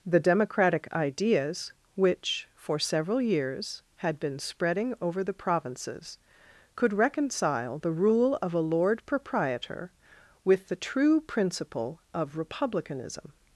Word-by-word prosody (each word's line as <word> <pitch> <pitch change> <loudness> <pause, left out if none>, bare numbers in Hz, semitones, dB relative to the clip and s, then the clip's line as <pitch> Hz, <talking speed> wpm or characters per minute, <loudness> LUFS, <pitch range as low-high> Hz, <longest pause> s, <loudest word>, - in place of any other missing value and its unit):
The 175 -1 +5
democratic 180 -3 +3
ideas, 160 +1 0 0.2
which, 190 -2 +1
for 155 -2 -3
several 170 - +1
years, 185 - -1
had 160 -5 -2
been 145 -3 -4
spreading 200 - -1
over 175 +2 -2
the 200 +1 -3
provinces, 165 -10 -4 0.6
could 240 -4 +2
reconcile 205 - +1
the 165 +2 -2
rule 225 - +4
of 180 - -2
a 170 - +2
lord 170 +7 +2
proprietor 180 - -3 0.5
with 190 0 +4
the 180 - -2
true 285 - +3
principle 170 - -3
of 160 -2 -4
republicanism. 160 - -5
180 Hz, 120 wpm, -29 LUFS, 155-215 Hz, 0.6 s, The